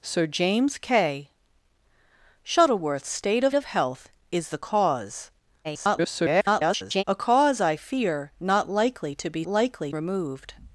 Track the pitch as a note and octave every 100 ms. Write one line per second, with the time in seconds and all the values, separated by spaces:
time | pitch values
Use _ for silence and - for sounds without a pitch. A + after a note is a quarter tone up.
0 | - - D#3+ C#3+ F3+ G#3+ C#4 - - A#3+
1 | D#3+ C#3 C#3+ _ _ _ _ _ _ _
2 | _ _ _ _ - - E4 G#3 D3+ C#3
3 | - - G3+ A3+ C4+ C#4+ C#4 F#3+ C3 C3
4 | - _ _ F3 D#3+ D3+ - G#3 F#3 B2+
5 | G2+ - - _ _ _ D#3+ D3+ G3 D#3+
6 | E3+ - E3 F3+ G3+ G#3+ - - - F#3+
7 | G3 G3 - B3 D4 B3 F3 D#3 - C4
8 | G#3+ D3 C#3+ _ F#3 G3+ - G#3 A#3+ B3
9 | D3+ C#3+ E3 D#3+ E3 G#3 B3+ - D3 D3+
10 | E3 G3 D#3 C3+ - - -